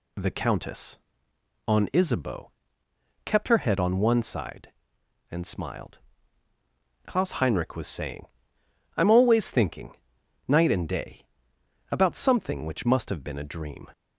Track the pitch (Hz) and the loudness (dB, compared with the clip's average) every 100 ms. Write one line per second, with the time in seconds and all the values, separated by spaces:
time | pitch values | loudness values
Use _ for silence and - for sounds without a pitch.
0 | _ - 92 - 123 98 - - - - | _ -4 -4 -2 0 0 -2 -10 -12 -14
1 | _ _ _ _ _ _ - 107 104 175 | _ _ _ _ _ _ 0 2 4 2
2 | 175 104 71 60 - _ _ _ _ _ | 2 -2 -4 -10 -14 _ _ _ _ _
3 | _ _ - 214 - 226 123 95 90 92 | _ _ -2 0 2 2 2 2 2 2
4 | 110 120 - 85 62 - - _ _ _ | 4 2 0 -4 -8 -12 -20 _ _ _
5 | _ _ _ 87 87 - 76 53 50 - | _ _ _ -8 -6 -6 -8 -10 -16 -20
6 | _ _ _ _ _ _ _ _ _ _ | _ _ _ _ _ _ _ _ _ _
7 | - 180 190 - 131 98 - 82 80 - | -6 -2 -2 0 2 2 -2 -4 -4 -2
8 | 73 - - _ _ _ _ _ _ - | -4 -8 -16 _ _ _ _ _ _ 0
9 | 196 226 247 226 - - 95 - 58 - | 6 6 6 4 2 0 0 -2 -16 -18
10 | _ _ _ _ - 147 165 98 80 90 | _ _ _ _ 0 2 4 2 0 -4
11 | - - _ _ _ _ _ _ _ - | -6 -14 _ _ _ _ _ _ _ 0
12 | 185 - - 247 - 71 78 - 117 127 | 0 2 2 2 0 -6 -6 -2 0 0
13 | - 82 71 69 73 82 76 62 50 - | 0 -6 -6 -8 -6 -6 -8 -10 -16 -20
14 | _ | _